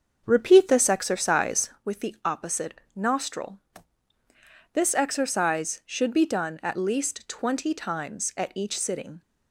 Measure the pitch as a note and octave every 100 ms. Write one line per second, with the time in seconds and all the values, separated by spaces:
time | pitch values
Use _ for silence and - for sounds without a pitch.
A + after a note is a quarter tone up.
0 | _ _ - A#3 - F#4 F#4 B3+ - F#3+
1 | - F#3 - D#3 - - - - - G3+
2 | G#3+ - E3+ D#3 E3+ - D#3+ - _ -
3 | A3 C4+ - - - G3 _ - _ _
4 | _ _ _ _ - - _ D4 F4 -
5 | C#4 C#4+ C4 G3+ E3+ D#3+ D#3+ - - -
6 | B3 C#4 D#4+ G3+ D#3+ D#3+ F3 F3+ F#3 B3
7 | C#4+ - - - A#3+ C4 D#4 D#4 - E3
8 | D3 - - - F#3 - G#3 - - F3
9 | C#3+ D#3+ _ _ _